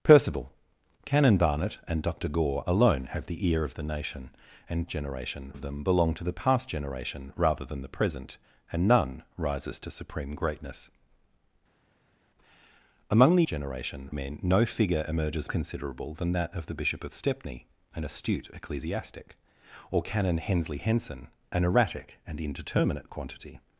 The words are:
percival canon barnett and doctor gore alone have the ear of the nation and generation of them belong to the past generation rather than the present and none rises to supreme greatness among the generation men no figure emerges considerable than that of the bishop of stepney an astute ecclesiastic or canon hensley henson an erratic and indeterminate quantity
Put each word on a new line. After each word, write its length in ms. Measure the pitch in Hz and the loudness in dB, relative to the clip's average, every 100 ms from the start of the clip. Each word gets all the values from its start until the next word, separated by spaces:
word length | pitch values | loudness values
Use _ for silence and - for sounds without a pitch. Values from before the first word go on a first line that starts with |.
percival 480 | - 147 - 71 64 _ _ _ _ _ | 12 10 10 -4 -8 _ _ _ _ _
canon 320 | - 143 139 95 | 0 4 6 8
barnett 400 | 82 73 95 - - | 6 4 -2 -4 -2
and 140 | 80 | 0
doctor 260 | 82 - 78 | 0 -2 -2
gore 360 | 80 76 67 | 2 2 0
alone 400 | - 92 120 69 65 | 0 4 6 4 -2
have 160 | 80 - | -6 -6
the 200 | 85 92 | -2 2
ear 140 | 80 | 2
of 120 | 73 | 0
the 80 | - | -4
nation 480 | 76 76 76 71 64 - - - - | -4 -4 -6 -8 -14 -16 -20 -20 -6
and 200 | 82 82 | -4 -2
generation 640 | 80 71 65 64 - 67 | -4 -4 -6 -8 -8 -12
of 100 | 67 | -10
them 220 | 71 71 | -8 -4
belong 320 | 76 90 82 | 2 4 4
to 80 | 80 | 2
the 100 | 87 | -4
past 340 | - 135 139 - | -2 0 0 -2
generation 640 | 78 71 65 - - 67 - | -6 -6 -6 -8 -10 -12 2
rather 260 | 85 73 | 2 2
than 200 | 67 71 | -4 -8
the 140 | 65 - | -8 -2
present 420 | 101 67 65 - _ _ _ | -2 -2 -12 -18 _ _ _
and 140 | 85 95 | 0 4
none 340 | 120 67 67 - - | 4 2 -6 -14 -4
rises 420 | 76 71 67 - | -2 -2 -6 -8
to 120 | - | -6
supreme 420 | - - - 71 | -8 -6 -8 -6
greatness 560 | 71 82 73 71 - - _ _ _ _ _ _ _ _ _ _ _ _ _ _ _ _ _ _ _ _ _ _ | -4 -4 -4 -10 -12 -16 _ _ _ _ _ _ _ _ _ _ _ _ _ _ _ _ _ _ _ _ _ _
among 280 | 107 135 180 | 6 6 6
the 60 | 165 | 2
generation 640 | 76 71 65 - 69 67 | 0 -4 -6 -8 -10 -8
men 280 | 73 67 73 | -8 -6 -4
no 240 | 90 95 117 | 2 4 2
figure 400 | - 98 80 78 | 2 2 2 0
emerges 420 | 80 78 76 - | -2 -2 -4 -2
considerable 680 | 82 76 - 71 64 67 | -4 -4 -6 -8 -8 -10
than 180 | 78 87 | -4 -2
that 240 | 87 85 | 0 -2
of 120 | 90 78 | -6 -8
the 80 | |
bishop 280 | 78 - 76 | -6 -6 -6
of 100 | 71 | -6
stepney 540 | - 139 123 - 64 _ _ _ | -2 -2 -4 -8 -12 _ _ _
an 120 | - | -8
astute 440 | 76 - - 92 - | -4 -2 -2 -4 -6
ecclesiastic 840 | - - 73 78 104 - - - - _ _ - - - | -16 -8 -6 -4 -6 -8 -14 -18 -20 _ _ -20 -20 -4
or 120 | 90 | -2
canon 360 | - 107 95 82 | 0 0 0 0
hensley 400 | - 87 82 73 | 0 0 0 -2
henson 520 | 110 113 - 65 64 _ _ | 0 0 -2 -8 -14 _ _
an 120 | 92 | 0
erratic 560 | 90 110 113 - - - - | 2 2 2 -4 -10 -18 -10
and 120 | 78 | -6
indeterminate 680 | 76 71 73 - 147 71 - | -6 -6 -2 0 0 -2 -8
quantity 520 | 78 67 - 76 76 _ | -10 -10 -12 -16 -18 _